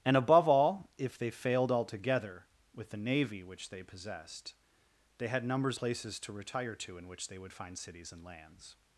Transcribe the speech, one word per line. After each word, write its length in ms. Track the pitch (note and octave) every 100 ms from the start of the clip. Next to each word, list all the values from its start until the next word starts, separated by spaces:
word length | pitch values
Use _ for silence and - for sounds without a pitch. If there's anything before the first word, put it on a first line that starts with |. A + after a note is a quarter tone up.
And 140 | B2+ C3+
above 300 | A#2+ E3 D#3+
all 420 | C#3 D3+ G3 - -
if 200 | C3 -
they 120 | A#2+
failed 420 | - B2+ B2+ B2+
altogether, 760 | A#2+ A2+ G#2+ G#2+ C3 G2+ F#2 - _ _
with 160 | - -
the 80 | G#2+
navy 460 | A2 C#3 C3 G2+
which 260 | F2+ F#2 -
they 140 | F#2+
possessed, 720 | F2+ F#2 G2 F2 D#2+ - - _ _ _ _ _ _ -
they 100 | A#2
had 160 | B2+
numbers 360 | A#2+ C3 C3+ A#2+
places 440 | A#2+ A#2+ A2+ -
to 120 | -
retire 440 | G#2 F#2+ C3 B2 G2+
to 220 | - F2
in 100 | F2+
which 200 | F#2 -
they 100 | F#2+
would 140 | F#2
find 260 | - F#2 F2+
cities 340 | - F2 E2+
and 120 | E2+
lands. 520 | F2 E2 D#2+ F#2+ - - _